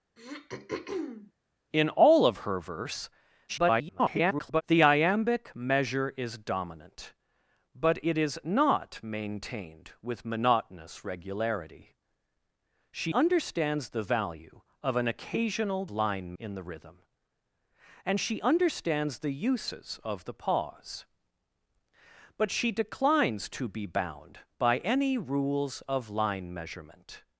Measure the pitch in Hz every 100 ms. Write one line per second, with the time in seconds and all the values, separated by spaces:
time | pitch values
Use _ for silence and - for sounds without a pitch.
0 | _ _ 233 302 _ 196 - - - 370
1 | 277 220 202 _ _ _ _ 156 151 -
2 | 254 320 143 98 - 92 87 80 131 -
3 | - _ _ _ _ - 175 113 151 -
4 | 240 - 170 147 - 160 - 165 151 147
5 | 165 214 220 240 - 120 123 135 127 135
6 | 135 - 123 110 104 95 87 80 82 -
7 | - _ _ _ _ _ _ 123 160 165
8 | 165 156 156 - 156 214 294 104 - -
9 | 113 107 107 104 - 117 85 80 - -
10 | 117 117 117 113 123 113 - 90 82 -
11 | 101 92 87 98 113 104 78 73 - _
12 | _ _ _ _ _ _ _ _ _ -
13 | 165 202 330 359 - - 151 151 127 117
14 | 98 120 98 82 82 - _ _ 139 123
15 | 120 - - 226 226 196 208 190 190 104
16 | 107 98 90 90 110 98 87 80 80 90
17 | _ _ _ _ _ _ _ _ - -
18 | - 196 - 220 226 330 349 - 170 151
19 | 151 123 147 139 220 254 - - - -
20 | 113 98 - - - 156 76 - - -
21 | - _ _ _ _ _ _ _ _ _
22 | - - - - 214 - 240 214 214 -
23 | 277 311 180 107 - - 123 110 98 98
24 | 90 76 78 - - _ 120 120 180 269
25 | 277 262 127 139 139 143 139 - - 135
26 | 110 104 107 98 90 87 85 90 76 87
27 | 90 - _